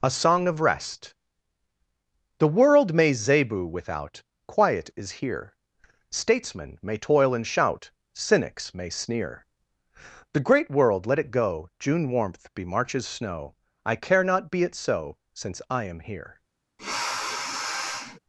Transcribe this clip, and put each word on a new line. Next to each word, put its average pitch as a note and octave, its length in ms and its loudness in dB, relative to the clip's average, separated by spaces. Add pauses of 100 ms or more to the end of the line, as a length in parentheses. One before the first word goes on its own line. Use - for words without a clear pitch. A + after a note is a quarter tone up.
A C3 60 2
Song F3 380 2
of E3 120 -2
Rest. - 540 -2 (1300)
The D#3 80 6
world B3+ 440 6
may D#3+ 220 4
zebu A2+ 540 2
without, D#2+ 560 -8 (240)
Quiet C#3+ 480 2
is - 260 -12
here; G#2+ 320 -6 (560)
Statesmen - 720 -2
may G#2+ 140 -4
toil C3+ 380 4
and A2+ 120 -2
shout, - 440 0 (240)
Cynics - 600 0
may F2+ 140 -8
sneer; F2+ 560 -6 (880)
The C#3 140 0
great C#4 240 4
world A2+ 360 4
let C#3 140 2
it D3 120 -6
go F#2 360 -2 (100)
June D3 320 -2
warmth A2 440 -4
be F#2+ 100 -8
March's A#2 420 -2
snow, E2 500 -8 (280)
I A2 120 0
care F#3 280 2
not F#3 260 0
be F3+ 140 0
it F3 100 -4
so D#2+ 440 -4 (160)
Since - 260 -10 (100)
I B2+ 140 -4
am E2+ 160 -10
here. - 380 -14 (1900)